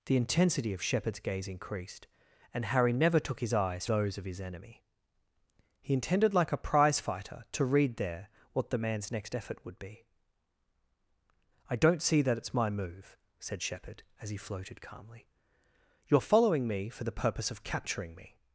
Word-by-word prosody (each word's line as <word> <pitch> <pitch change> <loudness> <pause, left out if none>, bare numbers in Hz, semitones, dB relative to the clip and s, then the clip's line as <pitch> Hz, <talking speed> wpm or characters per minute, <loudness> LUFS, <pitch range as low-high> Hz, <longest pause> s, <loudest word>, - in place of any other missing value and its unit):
The 135 - +4
intensity 135 - +3
of 90 - -8
Shepard's - - -1
gaze 95 0 -4
increased, 95 0 -9 0.5
and 120 -1 -3
Harry 120 +2 +3
never 160 +5 +5
took 140 -2 -6
his 120 -2 -2
eyes 95 -4 0
those 105 -4 0
of 100 - -9
his 95 0 -8
enemy. 95 +5 -12 1.0
He 140 - -3
intended 190 - +3
like 175 -3 +3
a - - +2
prize 150 0 +4
fighter 105 +5 -7
to 140 - +1
read 135 -2 +3
there 95 +2 -5 0.2
what 130 - -2
the 125 - 0
man's 110 -2 -3
next 110 0 -6
effort 115 -4 -7
would 90 - -13
be. 105 +4 -14 1.6
"I 125 - -1
don't 160 +5 +5
see 155 -2 +5
that 125 -4 +2
it's 115 - -7
my 120 -4 +2
move," 95 -2 -8 0.2
said - - -7
Shepard, - - -7 0.2
as 105 - -8
he 105 - -6
floated 100 -1 -10
calmly. 115 +2 -17 0.8
"You're 145 -2 +7
following 210 - +5
me 105 0 -3
for - - -9
the - - -6
purpose - - 0
of - - -10
capturing 85 -1 -5
me." - - -20
115 Hz, 175 wpm, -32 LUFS, 100-135 Hz, 1.6 s, You're